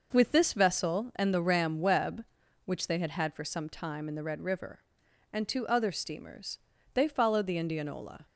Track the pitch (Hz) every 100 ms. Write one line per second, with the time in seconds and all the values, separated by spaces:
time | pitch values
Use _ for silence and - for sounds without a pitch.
0 | _ 247 240 302 349 - 185 - 170 175
1 | 247 - 196 185 175 175 165 156 185 170
2 | 156 180 - _ _ _ - 180 - 170
3 | 165 160 156 - 151 170 156 - 165 151
4 | 151 151 156 151 170 190 - - _ _
5 | _ _ _ 214 214 262 226 240 220 165
6 | - 151 - - - - _ _ _ -
7 | 302 - 226 214 190 170 165 160 147 131
8 | - - 151